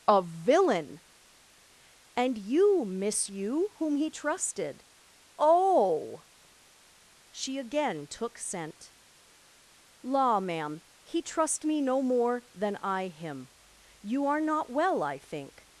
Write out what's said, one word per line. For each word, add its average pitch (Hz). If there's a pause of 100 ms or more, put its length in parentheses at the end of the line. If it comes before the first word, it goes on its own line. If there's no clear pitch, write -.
A 202
villain! 175 (1120)
And 254
you, 302
miss 190
you 220
whom 302
he 302
trusted! 240 (540)
Oh!" 254 (1040)
She -
again 233
took -
scent. - (1080)
"La, 254
ma'am, 160 (220)
he -
trust -
me 302
no 262
more 247
than 202
I 190
him. 151 (520)
You 262
are 294
not 311
well, 294
I 143
think." - (140)